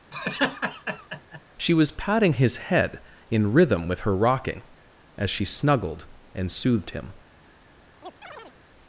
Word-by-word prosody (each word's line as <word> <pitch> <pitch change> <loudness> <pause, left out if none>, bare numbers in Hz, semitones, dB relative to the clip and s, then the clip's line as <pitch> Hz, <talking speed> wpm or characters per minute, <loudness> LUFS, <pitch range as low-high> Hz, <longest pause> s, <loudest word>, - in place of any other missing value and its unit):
She 170 - +2
was 155 -2 +4
patting 205 -5 +1
his 125 -2 +2
head - - 0 0.3
in 105 -2 +1
rhythm 110 - +4
with 90 0 -4
her 100 -3 -1
rocking 125 +5 0 0.5
as - - -2
she - - -1
snuggled 145 -3 +1 0.3
and 95 -2 -4
soothed 115 +5 +1
him. - - -12
125 Hz, 110 wpm, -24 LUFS, 100-150 Hz, 0.5 s, was